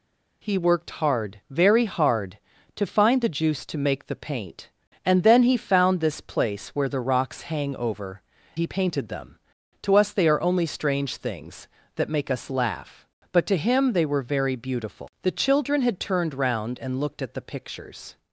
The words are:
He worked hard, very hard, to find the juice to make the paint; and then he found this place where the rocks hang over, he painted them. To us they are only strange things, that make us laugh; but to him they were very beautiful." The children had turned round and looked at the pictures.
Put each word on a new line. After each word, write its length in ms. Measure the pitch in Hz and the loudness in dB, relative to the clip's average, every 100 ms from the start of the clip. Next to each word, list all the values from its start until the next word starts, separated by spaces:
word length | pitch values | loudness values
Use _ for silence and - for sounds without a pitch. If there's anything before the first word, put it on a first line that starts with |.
| _ _ _ _ | _ _ _ _
He 140 | - 190 | -4 0
worked 320 | 175 170 - - | 2 0 -2 -2
hard, 400 | 151 123 104 - _ | 0 0 -4 -10 _
very 340 | 139 185 226 | 2 4 4
hard, 540 | 220 - 147 117 95 - _ _ _ | 2 2 2 2 -2 -12 _ _ _
to 100 | - | -6
find 360 | 202 - 214 262 | -2 2 4 4
the 80 | 185 | 0
juice 360 | 147 160 151 - | 0 -2 -2 -6
to 120 | 151 | -2
make 300 | 143 139 - | 0 -2 -4
the 80 | 135 | -10
paint; 540 | - 135 95 - - _ _ _ | -6 -6 -6 -14 -20 _ _ _
and 180 | - 185 | 2 4
then 220 | 190 247 | 8 6
he 120 | 247 247 | 6 2
found 440 | - 185 185 185 | 2 4 4 2
this 200 | 156 - | 0 -2
place 500 | - 160 117 101 - | -6 -2 0 -2 -6
where 180 | 143 135 | -4 -2
the 100 | 131 | -2
rocks 440 | 123 127 131 - | 0 0 0 -8
hang 340 | - 156 143 135 | -6 -4 -4 -2
over, 460 | 120 104 98 95 _ _ _ - | -4 -4 -8 -10 _ _ _ -6
he 80 | |
painted 460 | 165 - 185 151 113 | -4 0 -2 -2 -6
them. 280 | 80 64 - _ _ _ _ | -10 -10 -20 _ _ _ _
To 140 | - 196 | 4 4
us 180 | 208 | 4
they 120 | - 165 | 2 2
are 100 | 151 | 2
only 260 | 180 185 165 | 0 0 -2
strange 520 | - 147 139 139 - | -2 -2 -2 -4 -6
things, 500 | 120 87 80 - - _ _ - | -8 -8 -12 -18 -20 _ _ -6
that 120 | 139 | -2
make 220 | 151 - | -2 -2
us 200 | 127 - | -6 -4
laugh; 560 | 131 120 87 - - _ _ _ | -2 -2 -4 -12 -20 _ _ _
but 120 | 180 - | 0 2
to 100 | 180 | -2
him 340 | 185 254 269 | 2 2 2
they 140 | 185 151 | 0 0
were 160 | 143 | -2
very 340 | 127 143 135 127 | 0 -2 0 -4
beautiful." 540 | 127 127 104 - - _ | -4 -4 -4 -10 -18 _
The 140 | 185 - | -4 -2
children 440 | - 277 277 285 | 0 0 2 0
had 180 | 247 190 | 0 -2
turned 340 | - 185 165 | -2 -2 -2
round 460 | 127 131 117 107 123 | -2 -2 0 -4 -6
and 220 | 131 127 | -6 -4
looked 200 | 147 - | -4 -6
at 120 | 123 | -8
the 80 | 131 | -8
pictures. 720 | - 135 - - - - - - _ | -8 -12 -12 -14 -14 -16 -18 -20 _